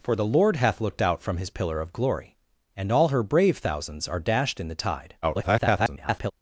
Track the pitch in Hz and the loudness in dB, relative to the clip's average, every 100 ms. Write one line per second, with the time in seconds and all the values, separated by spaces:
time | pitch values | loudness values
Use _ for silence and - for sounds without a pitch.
0 | - 107 107 139 214 156 120 - 107 - | 0 0 2 4 2 2 0 2 -4 0
1 | 95 85 - 90 92 - 90 78 82 - | 0 0 -2 -4 -6 -4 -2 -2 -6 -4
2 | 127 82 - _ _ _ _ - 95 123 | -2 -2 -8 _ _ _ _ -8 0 2
3 | 160 135 104 156 196 165 - 76 73 76 | 4 2 2 4 4 2 -2 -4 -6 -10
4 | 71 85 80 113 139 - 82 78 - 73 | -4 -2 0 0 0 -4 -8 -4 -4 -6
5 | - - 80 76 - 107 120 101 - 71 | -8 -4 -4 -2 0 2 2 2 0 -2
6 | - 107 101 _ | -4 -4 -4 _